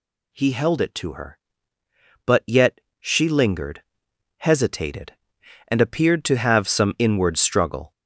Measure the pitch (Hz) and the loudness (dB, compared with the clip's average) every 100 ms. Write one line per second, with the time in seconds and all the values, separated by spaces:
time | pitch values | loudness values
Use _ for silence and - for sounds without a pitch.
0 | _ _ _ - 139 120 151 156 101 - | _ _ _ -4 -2 0 -2 0 -4 -4
1 | 85 73 73 _ _ _ _ _ _ _ | -10 -10 -16 _ _ _ _ _ _ _
2 | _ _ - 123 - 120 127 _ _ _ | _ _ 0 0 2 2 2 _ _ _
3 | - - 160 147 117 90 71 73 _ _ | -6 -2 0 2 0 0 -8 -12 _ _
4 | _ _ _ _ 165 151 120 - 78 - | _ _ _ _ 0 2 2 -2 -8 -8
5 | - _ _ _ - - _ 117 113 - | -16 _ _ _ -20 -20 _ 0 0 2
6 | 160 170 - 131 117 113 98 - 101 - | 0 0 0 -2 2 2 2 0 0 2
7 | 117 104 90 80 - 101 82 71 73 _ | 0 2 0 0 0 0 -2 -4 -14 _